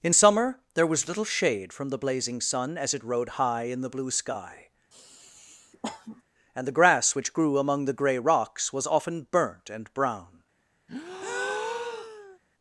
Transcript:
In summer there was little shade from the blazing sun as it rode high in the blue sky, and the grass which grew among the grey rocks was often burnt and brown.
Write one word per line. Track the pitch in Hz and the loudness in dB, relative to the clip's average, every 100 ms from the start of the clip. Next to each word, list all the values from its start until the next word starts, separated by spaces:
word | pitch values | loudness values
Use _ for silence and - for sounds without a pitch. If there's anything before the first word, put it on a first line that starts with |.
In | 170 | 4
summer | 170 208 208 254 262 _ | 8 8 8 0 -4 _
there | - 165 | 2 2
was | 160 156 | 2 -2
little | 180 | -4
shade | 214 - 170 107 92 | -4 0 2 0 -6
from | - 139 | -10 -6
the | 135 | -4
blazing | 135 131 117 120 | -2 -2 -4 -4
sun | - 131 131 170 | -4 -2 -4 -4
as | 139 | -4
it | 143 | -4
rode | 117 120 120 | -2 -2 -2
high | - 127 117 | 0 0 0
in | 120 127 | -4 -4
the | 127 | -6
blue | 131 131 | -6 -4
sky, | - - 127 90 - - _ _ - - - - - - - _ - 233 - - - _ _ _ | -4 -4 -8 -10 -20 -20 _ _ -20 -20 -20 -20 -20 -20 -20 _ -10 -10 -10 -18 -20 _ _ _
and | 127 131 | -6 -2
the | 131 | 6
grass | 175 139 - | 6 6 2
which | 143 123 | -2 -4
grew | - 160 139 | 0 2 2
among | 139 143 139 | 2 0 -2
the | |
grey | 131 139 127 | 0 0 2
rocks | 127 151 110 - - | 2 2 0 -6 -6
was | 135 143 | -4 0
often | 156 - 170 127 | 0 0 -8 0
burnt | 175 127 87 - | 2 2 -4 -12
and | 110 107 | -12 -8
brown. | - 135 104 90 85 _ _ _ _ _ 269 339 370 381 494 494 415 440 466 480 453 453 427 403 370 _ _ | -2 0 -2 -12 -20 _ _ _ _ _ -14 -12 -12 -8 -6 -4 -4 -6 -6 -8 -10 -14 -18 -20 -20 _ _